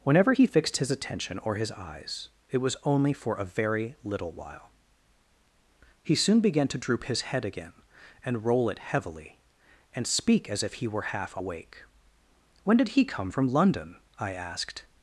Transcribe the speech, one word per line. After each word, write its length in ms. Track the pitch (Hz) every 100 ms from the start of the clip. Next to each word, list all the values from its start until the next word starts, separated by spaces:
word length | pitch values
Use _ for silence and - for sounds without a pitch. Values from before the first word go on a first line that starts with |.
Whenever 300 | - 156 196
he 160 | 262
fixed 320 | 254 156 156 -
his 140 | 131
attention 480 | 135 - 92 - 95
or 160 | 110
his 180 | 104 113
eyes, 560 | 107 90 73 73 - - _ _
it 80 | 127
was 180 | 127 -
only 300 | 147 139 143
for 200 | 139 117 101
a 100 | 95
very 480 | - 110 110 113 -
little 260 | 107 98 87
while. 400 | 80 76 73 - _ _ _ _ _ _ _ _ _ _ _ - _
He 120 | -
soon 260 | 156 - 226
began 280 | 208 151 135
to 100 | 135
droop 260 | - 117
his 180 | - 117
head 240 | - 131 107
again, 260 | 92 80 - _ - - -
and 220 | 127 120
roll 240 | 113 123 113
it 100 | 87
heavily, 600 | - 143 95 78 76 _ _ _ _ _ _
and 120 | - 117
speak 440 | - - 226 -
as 120 | 104
if 120 | 104
he 140 | - 117
were 280 | 104 - 104
half 180 | 95
awake. 440 | - 92 82 - - - _ _ _ _ _ _ _
"When 140 | 190 233
did 120 | 240
he 160 | 277 247
come 240 | - 95
from 240 | 135 135
London?" 480 | 135 190 123 80 87 _ -
I 140 | 101
asked. 520 | 92 87 85 - - - _